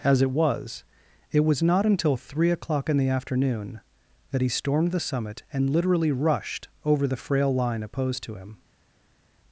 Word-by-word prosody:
As 135 -1 +5
it 130 - +2
was, 150 -3 -1 0.5
it 150 - +4
was 155 -1 +2
not 175 +4 +3
until 170 -10 +3
three 155 +7 0
o'clock 160 -4 -2
in 150 - +3
the 135 -1 +2
afternoon 125 -5 -2 0.5
that 130 - -1
he 130 - +2
stormed 150 +7 +1
the 180 - 0
summit 115 -9 -5
and 135 0 +1
literally 165 0 +2
rushed 150 +3 -1
over 150 -2 +2
the 130 -1 -2
frail 140 +1 0
line 120 -3 -1
opposed 130 +4 -4
to 110 - -8
him. 100 +3 -14
135 Hz, 170 wpm, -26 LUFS, 130-155 Hz, 0.5 s, As